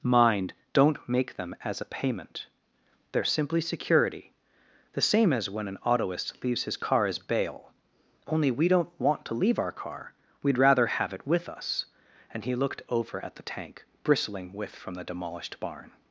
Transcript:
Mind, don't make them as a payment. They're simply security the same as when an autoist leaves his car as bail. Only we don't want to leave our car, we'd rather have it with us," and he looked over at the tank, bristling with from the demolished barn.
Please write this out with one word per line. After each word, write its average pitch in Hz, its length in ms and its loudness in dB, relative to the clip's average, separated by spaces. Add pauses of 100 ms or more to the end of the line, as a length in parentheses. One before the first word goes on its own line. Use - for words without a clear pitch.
Mind, 117 500 4 (200)
don't 143 240 6 (120)
make 123 260 0
them 90 300 -8
as 107 160 -4
a - 100 -10
payment. - 560 -6 (640)
They're 110 140 0
simply 160 360 0
security 143 720 0 (600)
the - 100 -4
same 208 300 4
as 98 180 -2
when 104 160 -4
an 98 180 -6
autoist 110 580 -2
leaves 123 220 -2
his 110 100 -4
car 117 300 0
as 92 140 -2
bail. 101 520 -4 (560)
Only 151 240 2
we 143 180 2
don't 180 200 4 (100)
want 143 260 2
to - 100 -4
leave 190 240 2
our 90 140 -2
car, - 400 -10 (300)
we'd 139 140 4
rather 127 300 6
have 98 260 -2
it - 140 -10
with 170 220 0
us," - 380 -6 (460)
and 107 120 -6
he 127 100 -2
looked 135 340 -2
over 117 340 -2
at - 120 -10
the - 80 -16
tank, - 420 -12 (200)
bristling 95 480 2
with 101 220 -8
from - 200 -10
the 90 100 -8
demolished 87 540 -8
barn. 82 320 -8 (200)